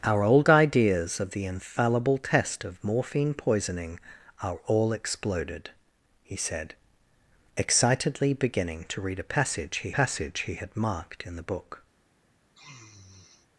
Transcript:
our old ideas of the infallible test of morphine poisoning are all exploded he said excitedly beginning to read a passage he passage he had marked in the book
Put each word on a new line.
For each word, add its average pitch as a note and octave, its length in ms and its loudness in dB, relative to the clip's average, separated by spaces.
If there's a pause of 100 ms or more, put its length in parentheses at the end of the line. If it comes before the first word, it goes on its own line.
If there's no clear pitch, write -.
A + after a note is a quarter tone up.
our G#2 200 2
old C3+ 260 6
ideas A#2 680 6
of F#2+ 100 -2
the G2 160 -6
infallible A#2+ 720 0
test - 460 0
of F2+ 200 -12
morphine C#3 520 0
poisoning F2+ 640 -2 (420)
are F#2 240 -4
all A2 280 2
exploded E2+ 760 -6 (540)
he - 120 -10
said D#2+ 380 -8 (800)
excitedly C3 800 2
beginning F2 520 -2
to - 160 -8
read F#2+ 180 -4
a - 140 -10
passage - 440 -2
he - 180 -6
passage - 460 -2
he F#2 140 -6
had - 200 -12
marked G#2 520 -6
in F2 100 -10
the E2 60 -10
book - 400 -10 (1800)